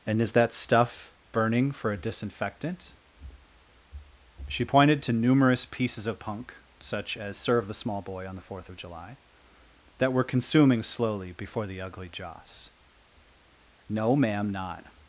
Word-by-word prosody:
"And 110 +1 0
is 115 -2 +1
that 120 -1 +4
stuff 120 0 +3 0.2
burning 115 +4 +1
for 115 -6 -4
a 105 - -4
disinfectant?" 105 - -7 1.5
She 75 +12 -3
pointed 140 +2 +6
to 125 - 0
numerous 125 +2 +4
pieces 120 -4 -3
of 115 -4 -5
punk, 110 +3 -10 0.3
such - - -6
as 100 -2 -9
serve 120 -4 +1
the 110 - -8
small 100 0 -4
boy 95 +1 -10
on 95 0 -11
the 95 - -14
Fourth 95 0 -14
of 90 - -17
July, 85 -2 -14 0.8
that 130 0 +1
were 130 0 +3
consuming 130 0 +4
slowly 105 -6 -3
before 105 +5 -7
the 95 -1 -10
ugly 95 0 -12
joss. 85 - -12 1.2
"No, 110 +4 +1
ma'am 105 -7 +1
not 95 -2 -8
110 Hz, 145 wpm, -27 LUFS, 100-125 Hz, 1.5 s, pointed